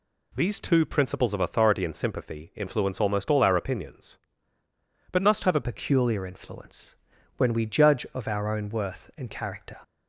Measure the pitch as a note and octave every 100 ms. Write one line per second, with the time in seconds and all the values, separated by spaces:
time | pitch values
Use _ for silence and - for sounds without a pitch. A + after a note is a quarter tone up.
0 | _ _ _ - F3+ G#3 - E3 D#3 -
1 | C3+ C3+ A#2 F#2+ F2+ - A2 G2+ E2+ -
2 | A#2 F2+ - D#2 D#2+ - G2 A2+ G2 F#2+
3 | G#2 G2+ - D3 G2+ F#2 - A#2 C#2+ -
4 | - - _ _ _ _ _ _ _ _
5 | _ F3+ G3 G#3+ F#3+ D#3 A#2+ - - C3+
6 | B2 G#2+ F#2 F2+ - - - - - _
7 | _ _ _ _ B2 A#2 A2 - D3+ C#3+
8 | - C3+ A2+ G#2 G#2 G#2+ G#2 A2 G2 -
9 | - - B2 - G#2+ G2 - G#2+ - _